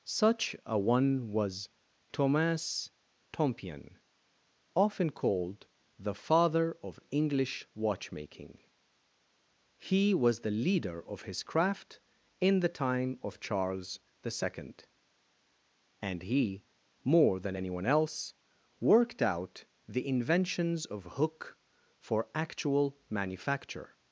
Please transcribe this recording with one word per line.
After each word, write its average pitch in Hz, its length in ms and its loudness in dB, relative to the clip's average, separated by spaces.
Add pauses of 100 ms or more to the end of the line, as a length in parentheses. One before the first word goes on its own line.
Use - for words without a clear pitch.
Such - 520 2 (100)
a 110 120 0
one 123 540 4
was 101 360 0 (460)
Thomas 156 760 0 (440)
Tompion, 92 640 -4 (760)
often 185 360 2
called 95 580 -2 (320)
"the 101 140 -4
father 165 680 2
of - 180 -10 (120)
English 143 640 0
watchmaking." 90 880 -4 (1160)
He 196 360 2
was 120 260 4
the 107 120 -2
leader 104 540 -2
of 104 180 -8
his 98 200 -8
craft - 560 -2 (400)
in 190 200 4
the 175 100 2
time 127 520 0
of - 200 -8
Charles 95 580 -4 (220)
the 117 100 -4
Second - 540 -8 (1160)
and 92 200 -4
he, 101 420 -2 (400)
more 127 360 4
than 95 180 -4
anyone 92 280 -4
else, 151 520 0 (440)
worked 226 400 4
out 92 440 -2 (240)
the 123 200 -4
inventions 170 800 0
of 101 300 -10
Hooke - 420 -2 (400)
for - 380 -2
actual 143 600 0 (140)
manufacture. 98 880 -4 (140)